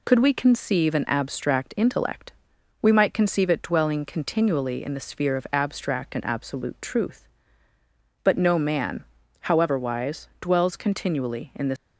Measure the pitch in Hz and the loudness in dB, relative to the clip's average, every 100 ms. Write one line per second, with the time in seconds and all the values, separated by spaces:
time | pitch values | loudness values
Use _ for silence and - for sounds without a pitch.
0 | - 240 277 269 254 240 - 185 160 151 | 4 4 4 4 2 2 2 2 2 0
1 | - 143 135 - 147 135 - - 240 156 | 0 -2 -2 -2 0 0 -2 0 0 0
2 | - - - _ _ _ _ _ 220 214 | -4 -6 -16 _ _ _ _ _ 4 4
3 | 208 - 208 - 180 165 - 170 156 151 | 4 2 0 2 0 0 0 0 2 -2
4 | 147 165 143 - 220 151 131 123 - 139 | -4 -6 -4 0 0 0 -2 -4 -6 -8
5 | - - 143 135 - 143 143 - - 127 | -10 -4 -2 -2 -2 -2 -2 -4 -4 -4
6 | 131 123 - 117 - 135 123 - - 240 | -4 -6 -4 -4 -6 -6 -6 -8 -4 -2
7 | 190 - _ _ _ _ _ _ _ _ | -2 -8 _ _ _ _ _ _ _ _
8 | _ _ 190 - 175 170 147 151 104 127 | _ _ 0 4 2 2 0 -2 -4 -6
9 | - _ _ _ - 165 165 135 123 120 | -12 _ _ _ 0 2 2 0 -2 -2
10 | 127 156 - _ 180 175 180 - 208 190 | -4 -6 -16 _ 0 2 2 -2 -4 -2
11 | 185 151 123 117 147 - 139 131 _ | -2 -2 -4 -6 -10 -6 -4 -4 _